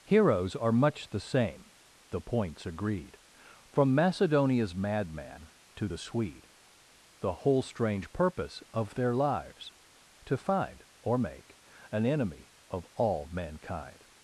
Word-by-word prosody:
Heroes 175 - +5
are 115 0 +2
much 145 +6 +4
the 105 - -3
same, - - -1 0.4
the - - -4
points 105 -11 -3
agreed, 95 0 -5 0.5
From 135 -2 +5
Macedonia's 145 - +4
madman 95 -6 -4 0.3
to 105 - -3
the 85 -5 -6
Swede; 115 +1 -5 0.7
The - - -3
whole 135 -2 +5
strange 105 -9 -2
purpose 180 0 0
of 115 -3 -3
their 125 -1 +2
lives, 140 +2 -1 0.5
to - - +1
find - - -1 0.2
Or 115 +3 +2
make, 120 -2 -4 0.4
an 105 +1 +1
enemy 125 - 0 0.2
of - - -7
all 75 - +1
mankind? 85 -4 -9
115 Hz, 125 wpm, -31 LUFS, 95-135 Hz, 0.7 s, Heroes